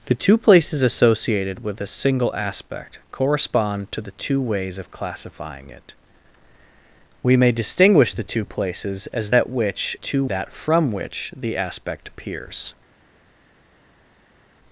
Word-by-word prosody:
The 125 - +1
two 200 - +5
places 175 - +6
associated 110 -6 +2
with 105 -1 -6
a 100 - -6
single 130 +4 +1
aspect - - -4
correspond 110 -8 -1
to - - -5
the 105 -2 -13
two 135 +7 -2
ways 95 -6 -4
of 95 - -12
classifying 70 -3 -8
it. 65 - -19 1.3
We 130 0 +5
may 125 -1 +6
distinguish 155 - +5
the 115 - -5
two 110 +2 -3
places 95 0 -4
as 110 -2 -3
at 125 - +4
which, 115 -6 -2
two 135 -1 -2
that 95 -1 -5
from 160 -5 +1
which, 100 - -6
the - - -5
aspect - - -5
appears. - - -7
115 Hz, 130 wpm, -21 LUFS, 100-135 Hz, 1.3 s, places